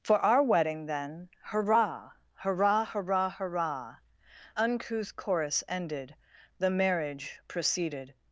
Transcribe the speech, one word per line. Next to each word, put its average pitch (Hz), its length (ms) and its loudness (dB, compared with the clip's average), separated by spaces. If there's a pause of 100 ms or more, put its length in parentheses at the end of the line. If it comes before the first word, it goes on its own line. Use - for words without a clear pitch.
For 214 160 4
our 247 220 4
wedding, 156 460 2
then, 151 420 -6 (140)
hurrah! 202 680 2 (200)
Hurrah! 202 520 2
hurrah! 190 440 0
hurrah! 165 680 -4 (580)
Uncouth 226 640 -2
chorus 160 500 0
ended, 151 480 -6 (420)
the 185 120 2
marriage 180 760 0
proceeded. 147 680 -4 (180)